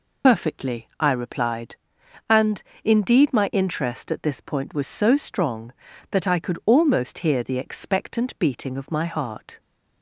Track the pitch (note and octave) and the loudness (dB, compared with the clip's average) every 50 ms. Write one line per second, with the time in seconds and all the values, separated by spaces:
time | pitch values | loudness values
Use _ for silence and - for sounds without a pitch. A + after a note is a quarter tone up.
0 | _ _ _ _ - C4 A3+ - - D#3 - - - C3 A#2+ A2+ - _ _ _ | _ _ _ _ 4 4 4 4 0 -6 -6 -4 -6 -6 -6 -6 -10 _ _ _
1 | D#3 D3 C3 B2 A#2+ - - - A#2+ A#2 A#2 A#2 A#2 _ - _ _ _ _ _ | 0 0 2 0 -4 -6 -4 -2 -2 -2 -2 -6 -8 _ -16 _ _ _ _ _
2 | _ _ - - _ _ A3+ A3 A3 G#3+ G#3 - _ _ - - _ - A3 G#3+ | _ _ -20 -20 _ _ 2 4 4 2 -2 -4 _ _ -20 -6 _ 2 2 4
3 | G3 A#3 A#3 B3+ D4 C#4 - A3 G3+ - - G3 F#3+ F#3 - - D3 B2 A#2+ - | 4 4 6 6 6 4 4 0 0 2 0 0 0 0 -2 -4 -4 -4 -4 -6
4 | - - - - - D#3 C3+ - _ - - C3+ C3+ - - D3+ C3+ - - - | -6 -6 -6 -2 -2 -4 -4 -4 _ -6 -4 -4 -4 -4 -4 -6 -4 -4 -2 0
5 | G#3 A3 C4+ D4 - - - - F3 C3+ A2+ A2 A2+ A#2 - _ - - - - | 2 2 2 2 0 -4 -2 -2 -2 -2 -2 -6 -10 -14 -18 _ -20 -20 -20 -20
6 | - _ - F#3+ - - F3+ F3 - - E3+ - _ - A#3+ D4 E4+ D#4 F#3+ C3 | -12 _ -2 -2 0 0 -2 -2 -2 -4 -6 -2 _ 4 4 6 6 4 2 2
7 | B2 - - - - D#3+ C#3+ B2+ A#2+ - C3 B2+ - _ - - - _ F#3+ F#3+ | 0 -2 -8 -4 0 0 0 0 0 -2 -4 -4 -4 _ -12 -12 -4 _ -2 -4
8 | - - - A#3 B3 B3+ - _ F3+ C#3+ B2 - - C#3 B2+ C3+ C3+ - E3 D3+ | -2 -4 -4 -4 -4 -4 -2 _ -2 -2 0 -2 -8 -6 -6 -6 -6 -4 -4 -4
9 | E3 E3+ - D#3+ C3+ A#2 A2 A2+ _ - - - _ _ _ _ _ _ _ _ | -4 -4 -4 -4 -4 -4 -8 -12 _ -16 -18 -18 _ _ _ _ _ _ _ _